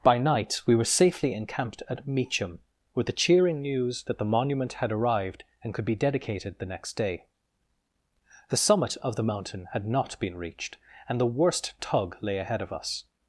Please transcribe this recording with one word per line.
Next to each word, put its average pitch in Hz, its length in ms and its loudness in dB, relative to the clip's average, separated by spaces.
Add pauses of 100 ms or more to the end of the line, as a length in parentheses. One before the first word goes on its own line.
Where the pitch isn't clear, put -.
By 123 140 8
night 127 480 0
we 120 100 8
were 117 100 2
safely 170 480 4
encamped 110 540 -6
at 135 200 -6
Meacham, 120 520 -2 (360)
with 120 120 2
the 120 60 -2
cheering 175 480 4
news 127 440 -2
that - 140 -4
the - 60 0
monument 127 500 2
had 113 180 -2
arrived 107 520 0 (180)
and 110 120 -6
could 117 100 -4
be 113 100 0
dedicated 110 640 -2
the - 80 -6
next 92 280 -10
day. 95 320 -2 (1200)
The 135 80 0
summit 185 460 4
of 123 140 -2
the 120 60 -2
mountain 101 520 -4
had 104 120 -4
not 120 320 -2
been 90 180 -4
reached, - 420 -10 (300)
and 123 120 -2
the 123 60 4
worst 135 540 0
tug 98 420 -2
lay 101 160 -2
ahead 95 240 -4
of 92 100 -8
us. - 320 -8 (240)